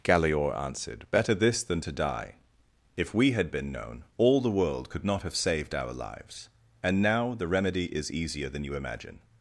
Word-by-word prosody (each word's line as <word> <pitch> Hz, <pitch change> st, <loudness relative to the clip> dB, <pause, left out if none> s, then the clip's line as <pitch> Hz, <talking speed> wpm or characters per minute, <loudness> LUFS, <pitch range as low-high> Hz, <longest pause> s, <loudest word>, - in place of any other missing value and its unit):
Galaor 75 Hz, -5 st, +4 dB
answered, 70 Hz, -1 st, -7 dB
better -, -, +4 dB
this 115 Hz, +1 st, +3 dB
than 90 Hz, -7 st, -2 dB
to -, -, -7 dB
die: -, -, -3 dB, 0.6 s
if -, -, -2 dB
we 130 Hz, +5 st, +5 dB
had 110 Hz, -, 0 dB
been 70 Hz, +1 st, -4 dB
known, 65 Hz, -, -10 dB
all 130 Hz, +4 st, +6 dB
the 120 Hz, -3 st, +1 dB
world 95 Hz, -2 st, 0 dB
could -, -, -9 dB
not 100 Hz, 0 st, 0 dB
have 85 Hz, -5 st, -7 dB
saved 75 Hz, -2 st, 0 dB
our -, -, -4 dB
lives; 110 Hz, -, -11 dB, 0.3 s
and 95 Hz, +2 st, +3 dB
now 120 Hz, +4 st, +3 dB
the 90 Hz, -6 st, -4 dB
remedy 95 Hz, 0 st, +1 dB
is 75 Hz, -2 st, -4 dB
easier 80 Hz, -4 st, -4 dB
than 75 Hz, +2 st, -7 dB
you 70 Hz, +1 st, -6 dB
imagine. 70 Hz, 0 st, -8 dB
90 Hz, 190 wpm, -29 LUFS, 75-110 Hz, 0.6 s, all